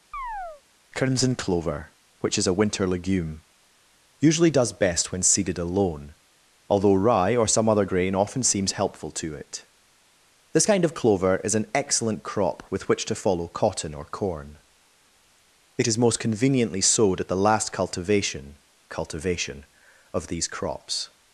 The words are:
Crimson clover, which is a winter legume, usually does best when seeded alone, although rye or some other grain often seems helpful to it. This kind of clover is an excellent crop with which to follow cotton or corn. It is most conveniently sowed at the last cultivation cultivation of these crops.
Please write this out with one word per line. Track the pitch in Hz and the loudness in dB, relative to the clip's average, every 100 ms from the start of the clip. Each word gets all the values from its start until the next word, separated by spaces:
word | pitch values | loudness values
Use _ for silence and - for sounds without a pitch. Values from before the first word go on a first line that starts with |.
| _ 1077 1017 855 698 571 _ _ _ | _ -12 -10 -10 -12 -14 _ _ _
Crimson | - 131 131 131 | -4 -2 0 0
clover, | 123 - 87 80 73 80 _ _ _ | -2 -2 -2 -2 -6 -10 _ _ _
which | 101 - | -4 -2
is | |
a | 95 | 0
winter | 92 104 - 95 | 2 0 0 -2
legume, | 90 87 95 80 78 _ _ _ _ _ _ _ _ | -2 0 -2 -2 -10 _ _ _ _ _ _ _ _
usually | 151 160 170 | 2 4 4
does | 143 117 | 4 0
best | - 95 85 - | 0 0 0 -4
when | 92 | -2
seeded | 90 - 95 85 | 0 0 0 -4
alone, | 87 95 95 76 71 - _ _ _ _ _ | -2 0 0 -2 -14 -20 _ _ _ _ _
although | 101 101 | 4 6
rye | 98 107 110 92 | 6 6 4 4
or | 120 107 | 2 2
some | - 113 | 4 4
other | 104 | 4
grain | 95 92 92 95 | 4 2 2 2
often | 104 135 | 0 0
seems | 120 101 95 | -2 0 -2
helpful | - 95 - 76 | -2 -4 -4 -12
to | - 82 71 | -8 -8 -10
it. | - - - _ _ _ _ _ _ _ _ | -14 -16 -18 _ _ _ _ _ _ _ _
This | 165 | 0
kind | 185 202 | 2 2
of | 170 | 2
clover | - 120 98 92 95 | 2 4 4 4 2
is | 104 | 0
an | 107 107 | -2 0
excellent | 143 139 - 113 107 | -4 -2 -2 -2 -4
crop | - - 90 - - | -6 -2 -2 -4 -8
with | 95 - | -6 0
which | 117 - | -2 -2
to | |
follow | 110 107 87 85 | -2 0 -2 -4
cotton | - 110 92 82 | -2 -2 -2 -8
or | 73 | -10
corn. | 71 - 98 78 71 73 _ _ _ _ _ _ _ _ _ _ _ - | -12 -6 -6 -6 -12 -20 _ _ _ _ _ _ _ _ _ _ _ -2
It | 120 | 0
is | 110 | 2
most | 120 110 | 2 2
conveniently | 117 107 135 135 113 95 | -4 0 2 2 0 0
sowed | - - 104 90 | 0 4 2 2
at | 92 | -2
the | 92 | 2
last | 104 107 - | 2 2 -2
cultivation | - 90 - 87 104 - 80 69 76 _ _ _ | -4 -4 -4 0 0 0 -8 -14 -20 _ _ _
cultivation | - 80 80 90 87 - 71 - _ _ _ _ | -10 -8 -6 -4 -4 -6 -10 -18 _ _ _ _
of | 92 - | -6 -6
these | 85 - | -6 -6
crops. | - 90 69 - - - _ _ | -6 -6 -8 -8 -8 -8 _ _